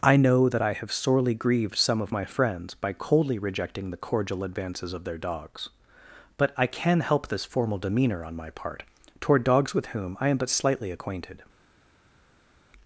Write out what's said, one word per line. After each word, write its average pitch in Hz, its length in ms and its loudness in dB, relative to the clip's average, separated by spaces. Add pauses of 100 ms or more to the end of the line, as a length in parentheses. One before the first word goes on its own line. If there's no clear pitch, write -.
I 139 140 8
know 131 320 6
that 117 140 0
I 107 100 0
have - 180 -8
sorely 131 440 2
grieved 117 420 0
some 113 240 2
of 104 140 -4
my 101 100 -2
friends 92 500 -2
by 101 200 -4
coldly 143 440 2
rejecting 98 540 -4
the 90 60 -8
cordial 98 480 -2
advances 92 480 -6
of 87 100 -10
their 87 140 -8
dogs, 80 540 -8 (680)
but 139 200 0
I 131 100 2
can 170 340 2
help 143 260 0
this - 180 -6
formal 113 340 -2
demeanor 98 440 0
on 82 140 -10
my 80 140 -10
part - 340 -10 (340)
toward 135 240 4
dogs 131 320 2
with - 120 0
whom 95 340 -6
I 139 80 2
am 139 80 2
but 127 120 -2
slightly 131 420 -2
acquainted. 87 520 -8 (1400)